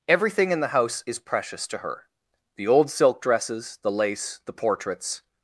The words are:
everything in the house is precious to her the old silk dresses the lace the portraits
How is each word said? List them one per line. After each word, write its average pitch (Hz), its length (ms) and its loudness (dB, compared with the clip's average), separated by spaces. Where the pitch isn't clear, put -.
everything 190 440 2
in 165 100 0
the 139 80 0
house 120 360 0
is 117 140 -6
precious - 480 -6
to 104 100 -8
her - 260 -10
the 101 100 -6
old 143 240 6
silk 135 300 2
dresses 117 600 -2
the 104 100 -2
lace 104 540 -4
the - 80 -12
portraits - 720 -4